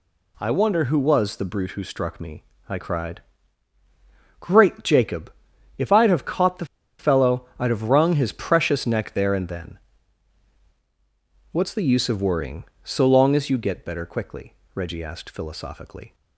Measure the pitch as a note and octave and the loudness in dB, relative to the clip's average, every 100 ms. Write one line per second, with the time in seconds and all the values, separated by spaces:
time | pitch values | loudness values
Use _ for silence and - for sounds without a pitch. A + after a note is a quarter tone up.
0 | _ _ _ _ G#2+ D3 G#3+ F3 B2+ D3+ | _ _ _ _ -4 0 0 0 0 0
1 | C3+ C#3 G2+ - F#2+ G#2 F#2 - F#2 - | 2 2 0 -4 -4 -4 -4 -6 -10 -6
2 | E2+ - D#2+ D#2 _ _ - F#2 - E2+ | -8 -6 -12 -12 _ _ -10 -8 -4 -4
3 | E2+ E2+ _ _ _ _ _ _ _ _ | -4 -10 _ _ _ _ _ _ _ _
4 | _ _ _ _ - G3+ G3+ - - C#3+ | _ _ _ _ 4 6 6 2 2 4
5 | A2+ E2+ E2 _ _ _ _ - B2+ G#3 | 4 -4 -10 _ _ _ _ -8 2 4
6 | A#3 D#3+ - - F3+ F3+ D#3+ _ _ _ | 4 2 -2 0 0 0 -12 _ _ _
7 | - C3+ B2+ B2 - - B2+ A2 A2 C#3 | 2 4 4 0 -6 -6 -2 -2 2 4
8 | E3+ D#3 A#2 - - E3 - C#3 A#2+ A2+ | 4 2 0 -4 0 0 2 -2 0 -2
9 | - - G2 G2 F2 E2+ E2 - _ _ | -2 -2 0 0 -4 -8 -12 -20 _ _
10 | _ _ _ _ _ _ _ _ _ _ | _ _ _ _ _ _ _ _ _ _
11 | _ _ _ _ _ D#3+ F#3 - D#3+ B2+ | _ _ _ _ _ -4 -2 -2 2 2
12 | - G#2 G2 E2+ C2+ E2+ - _ - - | 0 0 0 0 -4 -10 -14 _ -10 0
13 | C3 C3 C3+ C#3+ C#3 B2+ G2+ F2+ - E2+ | 4 6 4 2 0 -2 -2 -6 -8 -8
14 | F2 - - C#2 - _ _ - F2+ E2+ | -6 -8 -8 -14 -16 _ _ -8 -6 -8
15 | D#2+ D#2+ - - D#2+ - C2+ - B1+ C2+ | -10 -12 -14 -10 -10 -10 -14 -14 -16 -16
16 | - _ _ | -18 _ _